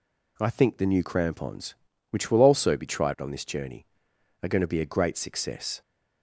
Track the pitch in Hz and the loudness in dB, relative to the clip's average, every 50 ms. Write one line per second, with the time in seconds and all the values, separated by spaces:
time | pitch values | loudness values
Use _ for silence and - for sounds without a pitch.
0 | _ _ _ _ _ _ _ _ 107 110 - - 135 113 - - 95 95 95 92 | _ _ _ _ _ _ _ _ -2 -2 4 4 4 4 4 0 0 2 2 2
1 | 87 - - 92 85 85 78 - 73 60 50 50 - - - _ _ _ _ _ | 2 0 -2 0 0 0 -4 -6 -8 -10 -8 -10 -14 -16 -16 _ _ _ _ _
2 | _ _ - 104 - - 117 110 127 139 143 - - 90 76 67 71 73 - - | _ _ -6 -6 -2 2 6 8 8 8 8 6 2 0 0 0 -4 -10 -4 -2
3 | 80 71 67 - 69 69 71 - - - - 71 69 65 64 - - _ _ _ | -2 -2 -2 -4 -8 -10 -8 -10 -10 -8 -8 -8 -8 -8 -12 -16 -18 _ _ _
4 | _ _ _ _ _ _ _ _ - 87 - 95 90 82 87 80 80 73 - 95 | _ _ _ _ _ _ _ _ -4 0 0 0 0 0 0 -2 -2 -2 0 0
5 | 87 85 - - - - - - - - 57 - - - - - _ _ _ _ | 0 0 -2 -6 -12 -10 -8 -8 -8 -8 -8 -8 -10 -12 -12 -12 _ _ _ _
6 | _ _ _ _ | _ _ _ _